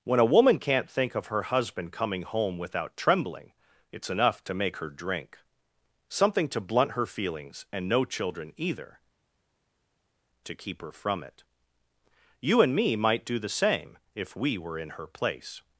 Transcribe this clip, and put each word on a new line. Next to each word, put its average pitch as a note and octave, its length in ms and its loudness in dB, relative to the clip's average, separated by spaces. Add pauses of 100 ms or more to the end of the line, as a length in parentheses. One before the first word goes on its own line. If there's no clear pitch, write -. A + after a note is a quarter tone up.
When B2 160 4
a A#2 60 8
woman G3+ 320 8
can't C3 320 0
think C3 240 -2
of - 140 -4
her G#2 160 -2
husband G#2 480 -2
coming G2 320 -4
home G2 340 -2
without F2 400 -6
trembling, A2 540 0 (400)
it's - 180 -12
enough G#2 360 2
to F#2 100 -4
make F#2+ 220 -2
her D#2 120 -8
drink D#2 480 -8 (720)
something G3 400 2
to A#2+ 100 -4
blunt A2 320 2
her A#2+ 140 -2
feelings D#2+ 680 -8
and F#2 160 -4
no A#2+ 160 2
children E2+ 540 -6
either, B2+ 420 -8 (1400)
to F2 100 -10
keep F2 280 -10
her D#2 100 -12
from G2 320 -2
it. - 200 -20 (1000)
You F#3+ 180 4
and C#3 160 6
me E3+ 220 2
might A2 280 2
do A#2+ 140 -2
the G#2 80 -4
same, A2+ 500 0 (180)
if G2 200 -8
we A#2+ 220 -2
were E2 200 -8
in D#2+ 120 -8
her - 180 -12
place. - 540 -6 (180)